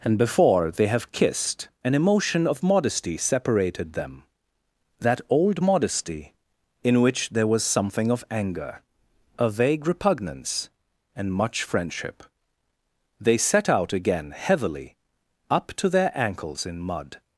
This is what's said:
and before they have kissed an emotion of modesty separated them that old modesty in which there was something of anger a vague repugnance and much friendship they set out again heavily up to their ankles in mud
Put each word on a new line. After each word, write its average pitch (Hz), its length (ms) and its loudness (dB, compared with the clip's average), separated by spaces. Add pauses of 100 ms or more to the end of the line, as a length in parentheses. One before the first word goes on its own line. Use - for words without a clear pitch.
and 110 140 2
before 107 540 4
they 107 160 2
have 113 260 -2
kissed - 580 0 (140)
an 131 120 0
emotion 170 520 2
of - 180 0
modesty 156 540 2
separated 95 760 0
them 67 300 -10 (760)
that 117 280 2
old 180 340 2
modesty 113 720 -2 (480)
in 123 180 4
which 127 300 0
there 110 160 0
was 110 180 0
something 110 460 -2
of 120 200 -2
anger 90 520 -6 (560)
a 120 120 2
vague 139 360 0
repugnance 113 840 -2 (460)
and 101 160 -4
much 101 300 -2
friendship - 600 -6 (960)
they 113 180 2
set 202 320 0
out 98 220 0
again 85 400 -2
heavily 82 640 -4 (540)
up 156 240 0
to - 140 -2
their 185 260 2
ankles 87 520 -6
in 85 140 -8
mud 85 380 -8 (200)